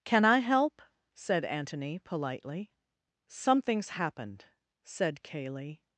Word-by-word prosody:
"Can 220 -2 +6
I 230 +3 +9
help?" 265 +4 +3 0.3
said 180 -5 -1
Antony 150 +2 -5
politely. 150 +3 -7 0.6
"Something's 245 -6 +2
happened," 125 - -6 0.4
said 150 -3 -3
Cayley. 140 0 -9
165 Hz, 100 wpm, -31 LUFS, 140-220 Hz, 0.6 s, I